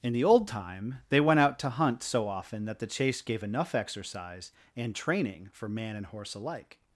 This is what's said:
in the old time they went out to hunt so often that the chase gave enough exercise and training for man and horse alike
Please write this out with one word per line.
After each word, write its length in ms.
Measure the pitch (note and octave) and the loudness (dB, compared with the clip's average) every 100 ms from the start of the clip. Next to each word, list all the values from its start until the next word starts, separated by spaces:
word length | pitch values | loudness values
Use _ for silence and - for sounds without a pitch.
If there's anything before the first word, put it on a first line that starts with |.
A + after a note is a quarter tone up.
in 100 | B2 | 0
the 100 | A#2+ | 2
old 240 | E3 A#3 G#3 | 6 6 6
time 520 | A2+ F2 F#2 A2 C3 - | -6 -8 -8 -8 -8 2
they 120 | C#3 | 4
went 180 | D3+ D#3 | 8 8
out 200 | C#3+ C3+ | 6 4
to 100 | C#3 | -4
hunt 320 | A#2+ D3+ A#2+ | 2 2 2
so 260 | - B2 G#2 | 0 0 0
often 380 | F#2+ - A2 | -4 -6 -6
that 140 | G#2+ A2 | -6 -6
the 80 | G#2+ | -8
chase 340 | - C3+ B2+ | 0 0 0
gave 220 | - A2+ | -4 -4
enough 320 | G2+ A#2+ F3 | -2 -2 0
exercise 760 | A#2+ G2+ G#2 F#2+ G2 F2 F2+ - _ _ | -2 -2 -10 -10 -10 -10 -12 -16 _ _
and 200 | - A#2 | -8 -6
training 540 | G#2 - F#3+ B2 F2 F#2+ | -4 -2 0 0 -4 -18
for 180 | - G#2+ | -10 -6
man 260 | A2 A2 | -4 -4
and 120 | G#2+ G2 | -8 -10
horse 260 | G#2+ G2+ | -12 -12
alike 440 | G#2 B2 D3 - - _ | -8 -8 -10 -14 -20 _